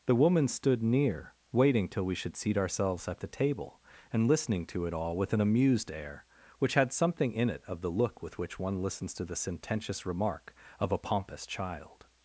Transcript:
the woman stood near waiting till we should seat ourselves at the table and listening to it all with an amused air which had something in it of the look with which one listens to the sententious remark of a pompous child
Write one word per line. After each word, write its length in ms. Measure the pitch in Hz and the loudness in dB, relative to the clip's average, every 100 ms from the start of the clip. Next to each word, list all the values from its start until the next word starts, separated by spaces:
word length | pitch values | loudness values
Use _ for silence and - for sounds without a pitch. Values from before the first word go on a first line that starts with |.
| - | 2
the 80 | |
woman 320 | 120 160 180 135 | 4 6 6 2
stood 340 | - 139 123 | 2 2 4
near 540 | 113 127 143 80 - _ _ | 4 4 2 -2 -10 _ _
waiting 360 | 113 139 120 92 | 4 6 6 2
till 160 | - | -2
we 120 | 92 | -2
should 200 | 90 87 | -2 -4
seat 220 | - 104 101 | -4 0 0
ourselves 500 | 95 - 98 87 - | 0 0 -2 -2 -6
at 120 | 87 | -8
the 80 | - | -10
table 540 | - 139 117 71 - - - - | -2 -2 0 -8 -14 -20 -20 -4
and 160 | 113 117 | 0 4
listening 380 | 156 - 95 82 | 2 2 -2 -2
to 180 | 92 | -4
it 80 | 85 | -2
all 220 | 82 82 | -2 -2
with 180 | 85 98 | -2 0
an 80 | 107 | 2
amused 500 | 104 113 135 120 - | 4 4 4 2 -2
air 340 | 78 73 71 _ _ - - | -10 -10 -12 _ _ -20 -2
which 140 | 131 | 2
had 180 | 147 127 | 2 2
something 420 | - 170 170 131 | 2 0 2 -2
in 160 | 110 120 | 0 0
it 140 | - | -2
of 160 | - 87 | -8 -6
the 100 | 90 | -2
look 300 | 90 120 - | 0 0 -2
with 160 | 82 - | -12 -6
which 220 | 87 - | -6 -4
one 220 | 95 98 | -4 -2
listens 320 | 95 - 92 | -2 -4 -8
to 120 | - | -6
the 100 | 87 | -6
sententious 720 | 85 - 87 - 110 - 98 | -4 -4 -6 -4 -4 -4 -6
remark 500 | 95 87 104 78 - - - - | -4 -2 -2 -4 -14 -20 -20 -4
of 120 | 95 | -2
a 60 | 95 | -2
pompous 500 | - 104 98 76 - | 0 -2 -2 -12 -10
child 600 | - 92 78 78 - - _ | -6 -6 -8 -12 -20 -20 _